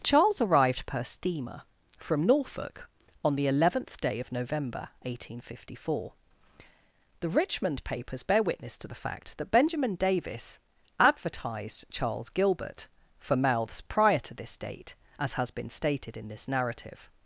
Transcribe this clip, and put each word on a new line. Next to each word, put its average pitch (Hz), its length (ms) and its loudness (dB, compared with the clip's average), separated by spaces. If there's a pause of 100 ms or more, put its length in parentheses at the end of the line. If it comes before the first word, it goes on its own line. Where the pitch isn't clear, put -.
Charles 339 380 6
arrived 143 460 4
per 120 160 -4
steamer, - 580 -4 (380)
from 151 260 0
Norfolk, - 640 0 (360)
on 147 120 4
the 143 100 2
eleventh 156 560 2
day 117 180 0
of 127 120 -6
November, 123 580 -4 (160)
eighteen 123 340 -8
fifty - 380 -14
four. 123 380 -4 (1040)
The 170 100 -2
Richmond 214 540 0
papers 127 400 -6
bear 214 180 4
witness 160 380 -2
to - 80 -6
the - 80 -10
fact, - 420 -8
that - 140 -4
Benjamin 277 420 4
Davis 180 640 -2 (420)
advertised 113 920 0
Charles 113 380 -2
Gilbert, - 580 0 (320)
for - 160 0
mouths 127 460 0
prior 214 400 4
to - 120 -8
this - 240 -4
date, - 380 -10 (240)
as 139 160 0
has 123 160 -2
been 117 180 -8
stated 147 480 -2
in 113 120 -10
this 107 180 -4
narrative. 120 640 -4 (140)